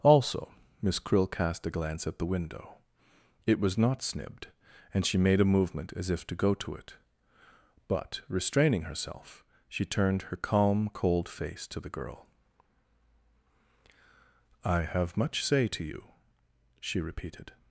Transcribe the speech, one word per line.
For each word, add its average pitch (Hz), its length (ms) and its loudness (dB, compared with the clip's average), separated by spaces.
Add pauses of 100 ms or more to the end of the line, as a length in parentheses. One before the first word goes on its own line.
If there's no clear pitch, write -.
Also, - 480 6 (300)
Miss 92 180 0
Krill 95 300 2
cast 82 380 -2
a 82 40 -4
glance 80 360 -4
at - 100 -6
the 87 80 -2
window. 87 520 -6 (680)
It 107 140 4
was 95 180 0
not 123 240 2
snibbed, - 460 -10 (460)
and 98 120 0
she - 120 0
made 95 220 6
a 101 60 6
movement 95 480 2
as 90 160 -6
if 87 180 -2
to - 80 -8
go 98 200 2
to - 200 -8
it; - 200 -20 (920)
but, - 400 -4
restraining 101 560 2
herself, - 600 -12 (240)
she - 160 -4
turned 95 380 2
her - 140 -10
calm, 104 520 2
cold 87 400 0
face - 380 -10
to - 120 -10
the 85 100 -12
girl. - 360 -10 (2500)
"I 87 200 0
have 87 340 -2
much - 280 -2
say 135 220 2
to - 160 -6
you," - 240 -10 (720)
she - 200 -4
repeated. - 540 -8 (160)